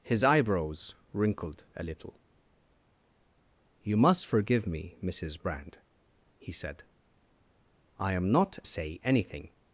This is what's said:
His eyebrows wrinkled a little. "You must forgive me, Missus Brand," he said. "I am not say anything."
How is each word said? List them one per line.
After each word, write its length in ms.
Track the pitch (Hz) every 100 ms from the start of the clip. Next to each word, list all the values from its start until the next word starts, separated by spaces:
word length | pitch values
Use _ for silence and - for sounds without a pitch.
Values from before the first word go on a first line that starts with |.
His 200 | - 117
eyebrows 720 | 131 151 113 92 78 78 - - _
wrinkled 520 | 101 107 98 82 78 -
a 80 | -
little. 360 | 82 80 - _ _ _ _ _ _ _ _ _ _ _ _ _ _ _ _ _
"You 160 | 101 107
must 280 | 147 185 -
forgive 400 | 110 107 120 101
me, 320 | 78 80 -
Missus 340 | 92 - 82 78
Brand," 440 | 92 71 73 - _ _ _ _ _ _
he 160 | -
said. 300 | 87 78 73 - _ _ _ _ _ _ _ _ _ _ -
"I 160 | 98
am 180 | 92 92
not 280 | 135 190 -
say 360 | - - 78 82
anything." 480 | 127 131 95 - - _ _